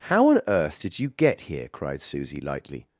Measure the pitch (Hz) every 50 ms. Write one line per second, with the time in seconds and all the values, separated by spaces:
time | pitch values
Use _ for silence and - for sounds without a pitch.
0 | - - 180 214 262 302 294 226 - 104 101 90 78 76 - - - 95 - -
1 | 135 139 - - 160 143 110 - - - 80 67 62 62 - - - 71 69 69
2 | - - - 71 69 65 73 71 69 71 71 69 _ - 71 62 - _ _